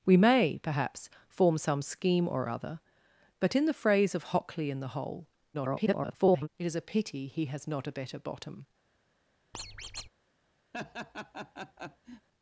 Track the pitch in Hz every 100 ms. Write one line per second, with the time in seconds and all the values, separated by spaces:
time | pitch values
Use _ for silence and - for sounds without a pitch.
0 | - 185 220 262 165 - - 143 131 -
1 | - - _ - 180 156 - 143 - -
2 | 185 175 175 131 123 117 - 160 _ _
3 | _ _ _ _ 185 262 311 - 220 202
4 | 202 165 - - - - 147 135 131 139
5 | 131 - 160 _ _ 151 135 - 214 -
6 | 139 - 190 180 151 _ 175 160 - 214
7 | 208 139 135 - 151 143 - 147 147 139
8 | 131 139 - - - - 139 _ _ _
9 | _ _ _ _ _ - 1077 - - -
10 | - _ _ _ _ _ _ 240 - 233
11 | 220 - - - - - - - - _
12 | - 240 _ _